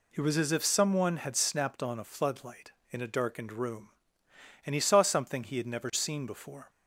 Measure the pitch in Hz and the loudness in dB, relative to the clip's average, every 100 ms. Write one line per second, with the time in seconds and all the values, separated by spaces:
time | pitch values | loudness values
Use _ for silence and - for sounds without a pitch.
0 | _ - 147 151 147 160 - - 202 190 | _ -2 0 2 2 2 2 4 4 4
1 | 180 165 139 120 - 151 135 - 127 117 | 2 0 -2 0 0 0 -2 -2 -6 -6
2 | 104 - 147 127 123 - - _ _ 123 | -10 -2 0 0 -12 -18 -20 _ _ -8
3 | 120 131 120 - 110 110 123 110 104 _ | -2 0 0 -2 -10 -6 -6 -6 -14 _
4 | _ _ _ - - - - 147 - 202 | _ _ _ -20 -20 -14 -4 0 6 6
5 | 185 160 127 135 117 131 120 117 120 - | 6 2 0 -6 -4 -4 -4 -4 -2 -2
6 | - 147 123 101 - 139 131 _ | -2 -4 -6 -10 -12 -16 -18 _